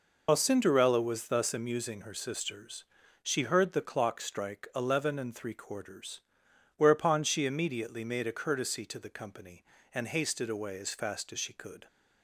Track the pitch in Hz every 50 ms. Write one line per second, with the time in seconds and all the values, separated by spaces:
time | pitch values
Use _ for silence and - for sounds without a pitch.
0 | _ _ _ _ _ - 151 147 - - 262 262 - 175 143 131 123 127 123 117
1 | 117 120 117 110 - - 127 120 113 - - 117 117 120 120 120 113 117 110 101
2 | 95 113 95 - - 123 104 - - - 107 104 110 - - - - _ _ _
3 | _ _ _ _ _ - - 156 131 113 160 180 190 175 - 151 - - - 143
4 | 120 113 - - - - - 110 101 101 101 _ - - - 131 123 127 135 139
5 | 139 151 143 143 127 120 113 - - 117 110 - - - 104 101 90 - 95 92
6 | - - - - _ _ _ _ _ _ _ _ _ _ _ - 156 151 151 151
7 | - 170 156 151 151 - - 160 143 131 135 151 170 165 131 117 110 120 123 113
8 | 113 113 120 123 120 113 - - - 165 143 127 120 - - - 107 - - 113
9 | 101 107 _ - 113 101 - - 95 90 87 85 _ _ _ _ _ _ - 131
10 | 120 110 147 165 151 - - - 127 110 110 104 107 101 95 95 101 - - -
11 | 120 107 98 - - - - - - - - - - 104 92 - - _ _ _
12 | _ _ _ _